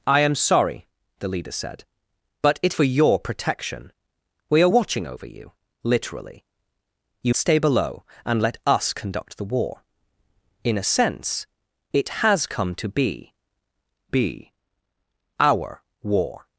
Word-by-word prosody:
"I 140 +1 +6
am 145 0 +3
sorry," - - +2 0.3
the 100 - -5
leader 95 -2 -6
said, - - -7 0.6
"but 145 0 +4
it 180 -1 +1
for 155 - +2
your 140 +3 +4
protection. - - -5 0.6
We 155 +2 +6
are 180 - +7
watching 235 +4 +2
over 65 -1 -12
you, - - -17 0.3
literally. - - -3 0.8
You 120 -1 +2
stay 155 +2 +4
below 150 -6 0 0.2
and 115 -2 0
let 115 +2 0
us - - +3
conduct 100 -2 -8
the 100 - -6
war. 125 +6 -3 0.8
In 115 -3 +1
a 100 - -4
sense, - - +1 0.5
it 140 - +1
has 205 -8 +3
come 90 -5 -3
to 105 - -5
be 130 +6 -2 0.7
be - - -2 0.9
our - - +2 0.2
war. 105 -1 -2
130 Hz, 135 wpm, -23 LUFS, 105-150 Hz, 0.9 s, are